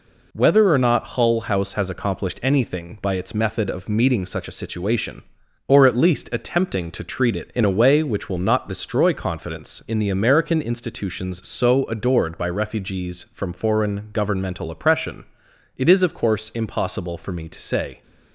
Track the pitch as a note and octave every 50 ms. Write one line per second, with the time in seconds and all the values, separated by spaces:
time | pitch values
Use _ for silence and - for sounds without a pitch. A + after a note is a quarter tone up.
0 | _ _ _ _ _ _ _ G#2 A#2+ D3+ F3 G#3+ G#3+ F#3+ D#3 C3 B2+ A#2+ A#2+ A#2
1 | - - - - A#2+ A#2 A#2 A2+ G#2 - G#2 G2 G2 - - G#2+ G2 F2+ F#2 -
2 | - G2+ F#2+ - G2+ F2+ - - - C3 C#3+ C#3+ A#2 - - F2 E2+ E2+ F2+ -
3 | - G2+ F#2+ F#2 - - - G#2 A2+ G#2+ - - G#2 F#2+ - F2+ - - G#2 A2
4 | A#2+ C3+ B2+ G2+ F#2 - - F#2+ - - - - F#2+ - - F2 F2 G#2 A#2+ G#2+
5 | - - B1+ - - - _ _ _ _ _ _ _ - C3+ C#3+ C3+ C3 G2+ A#2+
6 | D3 F#3 D3+ - - - B2 A#2 - - - F3 F#3 F#3 - F#2+ E2+ E2 - -
7 | F#2 - - - B2+ A#2+ G2 F2 - - - A#2+ A2 G2+ F#2 G2 A#2 C3+ C#3+ D3+
8 | D#3+ C#3+ A2 G2 - - F#2+ F2 F2+ G#2 A#2+ - - F2 F#2+ - - - - B2
9 | D#3+ F#3 - - - F#2+ E2 D#2+ - E2+ D#2+ D#2+ D#2+ - - - - - A2+ A2
10 | G#2+ G2+ F#2+ F#2+ G#2 A#2+ C#3 D#3+ D#3+ - E3 D#3+ D3 A2+ A#2+ - - A#2 - -
11 | G#2 F#2 - - F#2 F#2 F2+ - - - - - B2 A#2+ B2 C3+ B2+ - A2+ A2
12 | A2 B2 C3 A#2+ F2 D#2+ E2 - F2+ F2 F2 G2+ G#2+ - - A2 F#2+ - F#2+ F#2
13 | F2+ F2 F2 - - _ _ - F#2+ F2+ F2 - - A2 G#2+ A2 G#2+ G#2 G2+ G2+
14 | G#2 G#2+ G#2 A2 G#2 G2 G2+ F#2+ F#2+ F#2+ F#2 - F2+ D#2+ E2 - - D#3 D#3+ D#3
15 | - - A#1+ - - - _ _ _ _ _ _ _ _ _ - C3 D3+ F#3 F#3
16 | F#3 - - - - A2+ A2 G2+ - - - A#2 A2+ - - A2 G2 F2+ - G#2
17 | F2 F2 E2+ E2 - - F2+ E2+ D#2+ D#2+ - - - - B2+ G#2 D#2+ C#2 C2 -
18 | _ _ _ _ _ _